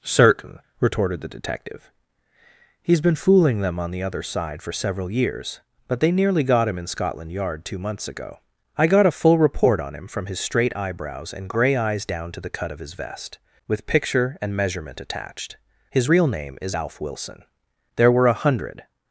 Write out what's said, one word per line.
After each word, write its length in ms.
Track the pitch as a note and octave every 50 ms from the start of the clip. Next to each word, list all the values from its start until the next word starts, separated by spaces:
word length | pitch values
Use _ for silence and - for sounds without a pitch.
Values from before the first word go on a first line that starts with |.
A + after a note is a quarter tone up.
| _
"Certain," 580 | - - - B2 A2 - - - - - - _ _ _ _
retorted 420 | B2+ A#2 - - G2+ F2+ F2+ D#2+
the 60 | -
detective. 640 | - - - - - - - _ - - - _ _ _ _ _ _ _ _ _ _ _ _ _ _ _ _ _ _ _ _
"He's 200 | _ - E3+ D#3
been 140 | D3 F3 E3
fooling 460 | - - F#3+ G3 F#3+ E3 C#3+ A#2 G#2
them 180 | G2 F#2 E2+ F2
on 120 | F2 E2+
the 100 | F2+ F2+
other 220 | F#2+ F#2+ - D#2+ E2
side 400 | - - G2 E2+ D#2 D2+ D2+ -
for 80 | E2+
several 400 | - - - G2+ F2+ F#2+ F#2 F2+
years, 500 | G2+ B2+ B2 F2+ A1 A#1 - - - - _ _ _ _ _
but 120 | - B2 B2
they 120 | D#3 E3
nearly 320 | F3+ F#3 G3 G3 F#3+ E3 C3+
got 240 | B2+ B2+ A#2 A#2
him 120 | A2+ F#2 F2+
in 80 | F2
Scotland 440 | - - - G2 E2 - C#2+ E2 D#2+
Yard 320 | F2 G2 G2 F2+ D#2+ D2+ -
two 140 | - -
months 300 | F2+ F#2 G#2 G#2+ - -
ago. 320 | - C2+ - B1+ G1+ - _ _ _ _ _ _ _ _ -
I 80 | D#3
got 180 | D#3+ F#3 G3+ G3+
a 60 | F3
full 260 | - - - D#3+ E3
report 420 | D#3+ D#3 D3 - - - B2+ G#2+ E2+
on 140 | D2 C#2 D2
him 140 | D2 E2
from 180 | F#2+ - A2 F#2
his 140 | G2 F#2+ -
straight 360 | - - - A#2+ A#2+ B2 -
eyebrows 600 | G2+ G2 F#2+ F2+ E2 D#2 D2 C2+ C2+ D#2 - -
and 120 | - G2
gray 280 | F#2 - A2+ A#2+ C3+ C#3
eyes 280 | B2 A2+ G#2+ G#2+ G2+ -
down 280 | - F2+ E2 E2 F2
to 100 | E2+ -
the 80 | - F2
cut 220 | - - F2+ E2
of 80 | D2+ D2+
his 160 | D#2+ D2 -
vest, 420 | - B1+ - - - - - - _ _ _ _ _ _
with 180 | - A2 - _
picture 540 | - - D#3 - - - B2+ B2 B2+ C#3 -
and 140 | G#2+ G2+ G2+
measurement 440 | G2 G2+ F#2+ F2 F#2 D#2 C#2+ B1+ -
attached. 580 | D#2+ _ - - G1+ G1+ - - - - - _ _ _ _ _ _ _
His 180 | - C3+ A#2+
real 220 | C3+ E3 F3+ F3 C#3
name 280 | G2+ D#2 D2 C#2 C2+ -
is 160 | - - E2
Alf 260 | E2+ D#2 C#2+ - -
Wilson 440 | D#2 C#2+ C2+ - - - G#1+ G1+ - _ _ _ _ _ _ _ _ _ _
there 180 | - A#2 B2
were 140 | B2 B2 B2+
a 80 | B2 A2+
hundred 480 | - - D3+ C3+ G#2 D2 G1+ G1+ - - _ _ _ _ _